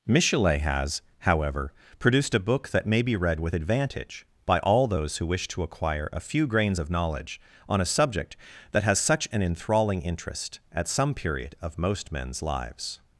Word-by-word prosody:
Michelet 95 - +5
has, 70 -1 -1 0.2
however, 70 -4 0 0.3
produced 135 +3 +4
a - - +5
book 120 +8 -1
that - - 0
may 110 +3 +4
be 120 -2 +1
read 85 -5 0
with 85 +2 -2
advantage 115 - -2 0.2
by - - +4
all 130 +2 +5
those 75 -6 -2
who 85 - -3
wish 90 +2 -2
to 90 - -4
acquire 80 -2 -3
a 85 - -6
few 155 - 0
grains 105 -6 +2
of 85 -2 -4
knowledge 85 -5 -3 0.3
on 105 -1 +2
a 90 - +1
subject - - +1 0.4
that 105 - +3
has 100 -2 +5
such 155 0 +4
an 105 -4 0
enthralling 95 +2 +1
interest 85 -1 -6
at - - -3
some 135 +1 +2
period 75 - -5
of 85 -1 -8
most 90 -1 -2
men's 65 -3 -6
lives. 70 -5 -5
90 Hz, 180 wpm, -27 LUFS, 80-110 Hz, 0.4 s, Michelet